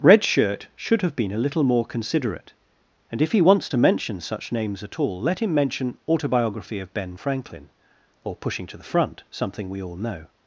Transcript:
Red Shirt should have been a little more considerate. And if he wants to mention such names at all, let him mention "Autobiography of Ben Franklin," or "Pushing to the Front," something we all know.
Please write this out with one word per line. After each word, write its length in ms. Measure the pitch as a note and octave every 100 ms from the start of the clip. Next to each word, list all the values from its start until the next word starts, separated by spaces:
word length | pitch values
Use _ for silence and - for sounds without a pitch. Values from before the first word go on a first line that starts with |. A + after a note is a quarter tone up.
Red 200 | C#3+ G#3+
Shirt 440 | - - G#2 - -
should 280 | - - A3+
have 120 | F3
been 160 | - G2+
a 60 | G#2+
little 260 | C3+ E3
more 220 | C3+ A#2+
considerate. 680 | A2+ A#2+ A2 D#3+ B2 E2+ - _ _ _ _ _ _
And 100 | B2
if 120 | D#3
he 60 | A3
wants 280 | E3+ G3+ -
to 80 | B2
mention 460 | C#3+ G3+ - F#2+
such 280 | - G#2+ -
names 320 | A#2 G#2+ G2
at 160 | G2+ -
all, 220 | C3+ F2+
let 200 | B2+ F3+
him 140 | A3
mention 440 | D3+ C#3 - B2+ - -
"Autobiography 720 | D#3+ C#3 B2 A2+ G2+ - G#2
of 140 | F#2
Ben 240 | G#2+ F#2 F2+
Franklin," 540 | C#3+ C3+ A#2+ D#2+ C#2 _ _ _ _ _
or 140 | G#2 -
"Pushing 320 | - - F2+
to 100 | F2
the 60 |
Front," 400 | - E3+ A2+ - -
something 360 | - G#2 G#2 F#2+
we 140 | G2
all 140 | F#2 F2
know. 300 | A2+ F2 D#2 _